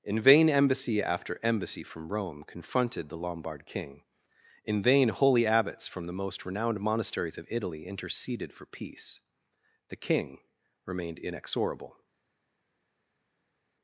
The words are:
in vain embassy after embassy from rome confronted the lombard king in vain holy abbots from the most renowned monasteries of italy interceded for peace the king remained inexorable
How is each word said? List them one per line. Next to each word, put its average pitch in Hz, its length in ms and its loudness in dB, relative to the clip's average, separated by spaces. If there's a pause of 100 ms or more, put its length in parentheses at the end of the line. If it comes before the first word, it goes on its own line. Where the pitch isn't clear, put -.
in 104 160 0
vain 147 300 8
embassy 127 520 4
after 87 420 -2
embassy 104 400 0
from 80 280 -10
rome 90 320 -4
confronted 90 640 -4
the 82 80 -8
lombard 85 500 -6
king 73 360 -10 (640)
in 107 160 0
vain 127 280 6
holy 123 360 4
abbots 110 420 2
from 85 200 -8
the 87 60 -6
most 98 300 -4
renowned 104 360 -2
monasteries 104 580 -2
of 85 140 -12
italy 85 340 -4
interceded 95 680 -6
for - 140 -16
peace - 540 -10 (720)
the - 60 -8
king 82 440 -2 (460)
remained 87 340 -4
inexorable 85 840 -4 (1800)